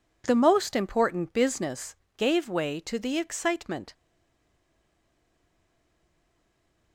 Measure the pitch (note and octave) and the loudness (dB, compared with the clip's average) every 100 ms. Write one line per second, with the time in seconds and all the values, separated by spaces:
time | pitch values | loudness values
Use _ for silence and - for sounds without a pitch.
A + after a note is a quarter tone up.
0 | _ _ - A#3+ C#4+ G4+ - A#3+ G3 A3+ | _ _ 2 6 6 6 2 -4 -2 0
1 | A3+ F3 E3 A3+ C4 - D#3 B2+ - - | 0 0 -4 0 0 0 -6 -6 -12 -16
2 | _ - A#3+ E4+ B3+ F3 D3+ D3+ - A3+ | _ -4 0 0 0 -2 -2 -4 -6 -6
3 | B3 D4+ E4 - E4+ E4+ - D3+ F#2+ - | -4 -4 -4 -2 -2 -2 -6 -8 -8 -20
4 | _ _ _ _ _ _ _ _ _ _ | _ _ _ _ _ _ _ _ _ _
5 | _ _ _ _ _ _ _ _ _ _ | _ _ _ _ _ _ _ _ _ _
6 | _ _ _ _ _ _ _ _ _ | _ _ _ _ _ _ _ _ _